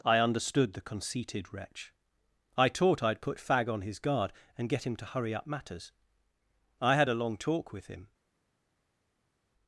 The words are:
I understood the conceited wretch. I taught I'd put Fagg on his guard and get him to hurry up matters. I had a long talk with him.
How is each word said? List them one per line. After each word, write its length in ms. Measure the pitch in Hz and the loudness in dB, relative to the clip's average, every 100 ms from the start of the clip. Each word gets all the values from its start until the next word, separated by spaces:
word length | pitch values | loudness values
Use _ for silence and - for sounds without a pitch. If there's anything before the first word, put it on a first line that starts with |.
I 140 | 123 113 | 6 6
understood 540 | 117 113 - 143 123 | 4 2 0 2 2
the 80 | 90 | -2
conceited 720 | - 104 - 127 113 107 90 | -10 -8 -6 -6 -6 -8 -8
wretch. 400 | 95 95 - - _ _ _ _ _ _ - | -12 -12 -14 -18 _ _ _ _ _ _ 2
I 120 | 127 | 2
taught 320 | - 185 156 | 6 4 4
I'd 200 | 113 110 | 2 0
put 180 | - 139 | -4 -8
Fagg 280 | - 131 117 | 0 0 2
on 140 | 107 | -4
his 180 | 98 98 | -6 -4
guard 320 | 147 139 95 - _ - | -2 0 -2 -6 _ -8
and 120 | 120 | -4
get 160 | 135 | -2
him 100 | 131 113 | -2 -6
to 80 | |
hurry 280 | - 131 113 | -6 -4 -4
up 140 | 107 - | -4 -6
matters. 440 | 147 - 87 - _ _ _ _ _ _ _ _ _ | -10 -10 -14 -14 _ _ _ _ _ _ _ _ _
I 160 | 123 | 2
had 140 | 139 139 | 4 4
a 60 | |
long 240 | 117 117 107 | 2 -2 -2
talk 340 | - 160 - | 0 -2 -2
with 160 | 101 - | -14 -12
him. 200 | 95 92 _ _ _ _ _ _ _ _ _ _ _ _ _ _ _ | -14 -16 _ _ _ _ _ _ _ _ _ _ _ _ _ _ _